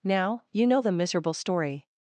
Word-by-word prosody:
Now, 195 +4 0
You 225 +3 +3
know 255 +2 +5
the 210 -6 0
miserable 175 -2 0
story. 155 -5 -3
185 Hz, 175 wpm, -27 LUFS, 170-215 Hz, -, know